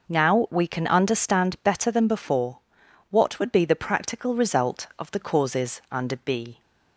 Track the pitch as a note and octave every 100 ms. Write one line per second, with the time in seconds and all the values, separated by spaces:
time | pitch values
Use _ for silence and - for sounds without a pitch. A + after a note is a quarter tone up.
0 | - E3 D#3 G#3+ - F3 F3 - E3 F3+
1 | G3 A3+ - F#3+ F#3 E3+ G3 G3 A#3 A#3
2 | A3 G#3+ - C3+ B2 B2+ _ _ _ _
3 | _ G#3 - - B3 F#3+ E3 D#3+ - G3+
4 | - A#3 B3 A#3+ A3+ C3+ B2 - - -
5 | C#3+ - - D#3 C3+ C3 B2 - _ C3
6 | B2+ C3 - B2 A#2 A#2 _ _ _